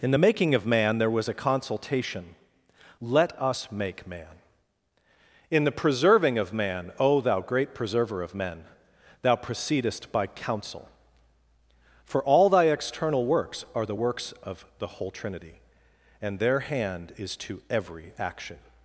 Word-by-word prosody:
In 125 - 0
the 135 - +5
making 185 - +5
of 110 -4 +2
man 110 -1 +3
there 110 0 +3
was 110 -1 -1
a - - -2
consultation; 125 - -3 0.7
Let 145 +9 +2
us 130 -1 -2
make 100 -3 -6
man. 80 -3 -15 1.1
In 155 -2 +4
the 145 - +2
preserving 155 - +5
of 105 -1 -2
man, 90 -4 -3
O 140 +1 +5
thou 125 -7 +1
great 125 +8 -1
Preserver 115 -4 -2
of 90 +2 -10
men, 90 -5 -7 0.6
thou 125 -1 +5
proceedest 120 +1 -3
by - - 0
counsel; - - -7 1.2
for 135 - -1
all 145 +9 +7
thy 185 -4 +6
external 150 -3 0
works - - -1
are 110 -1 -1
the 105 -1 -6
works 120 +3 -3
of - - -11
the - - -9
whole 95 - -6
Trinity, 85 - -11 0.6
and 100 -2 -6
their 125 +5 +3
hand 105 - -5
is - - -7
to - - -10
every 85 -6 -5
action. - - -7
120 Hz, 150 wpm, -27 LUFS, 95-135 Hz, 1.2 s, all